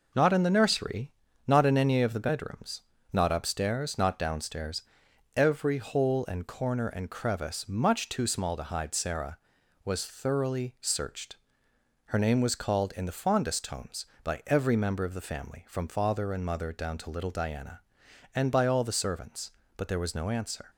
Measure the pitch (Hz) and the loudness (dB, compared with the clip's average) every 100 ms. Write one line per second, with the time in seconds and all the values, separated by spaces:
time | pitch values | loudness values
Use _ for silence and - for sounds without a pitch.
0 | _ 127 165 185 180 202 220 - - 101 | _ 4 4 6 4 6 4 2 -2 -6
1 | 135 _ _ _ - 139 143 139 135 127 | -6 _ _ _ 6 6 8 6 6 4
2 | 120 113 123 156 - - - - _ _ | 2 2 -2 -2 -4 -12 -12 -14 _ _
3 | _ 98 87 82 - - 101 120 147 - | _ 2 4 2 -2 0 0 0 -4 2
4 | 95 - 80 80 - 82 78 80 _ _ | 0 2 -2 -2 -6 -6 -6 -8 _ _
5 | _ _ _ - 151 147 147 139 - 139 | _ _ _ 2 2 2 -2 -2 -2 0
6 | 131 131 - 90 - - 127 123 117 - | 2 0 -2 -6 -6 -4 -2 0 -2 -4
7 | 90 - 120 95 78 - - 101 180 226 | -8 -4 -2 -2 -4 -6 -4 0 2 2
8 | - - 117 - 90 82 78 85 78 - | -2 -2 -2 0 -2 -4 -4 -4 -2 -4
9 | - 82 69 - _ _ _ _ - 92 | -2 -2 -4 -10 _ _ _ _ -4 -4
10 | - - 131 139 131 131 123 _ - - | -6 -4 0 0 0 -2 -6 _ -4 -2
11 | 71 - - - _ _ _ _ _ _ | -4 -8 -14 -16 _ _ _ _ _ _
12 | - 107 107 123 123 - - 101 98 - | -2 2 4 4 2 0 0 0 0 -2
13 | 90 - 190 208 117 - - 67 - - | -6 -2 0 2 0 -4 -6 -10 -10 -12
14 | - _ - 78 - 143 131 113 101 95 | -14 _ -6 -6 2 2 4 2 2 0
15 | 92 92 - 76 69 78 - 95 85 - | -4 -6 -8 -8 -8 -16 -8 -6 -4 0
16 | 104 107 101 95 90 85 82 80 80 80 | 0 0 -2 -2 -2 -2 -4 -6 -6 -6
17 | - 80 92 85 80 73 69 78 _ _ | -6 -6 -4 -4 -4 -6 -10 -16 _ _
18 | - - - - 135 131 127 127 117 - | -20 -20 -8 -2 2 4 4 2 2 0
19 | 98 85 - - - _ _ - 92 90 | -2 -4 -8 -12 -14 _ _ -8 -2 -2
20 | 85 82 87 117 110 - - | -2 -2 -2 -2 -4 -10 -12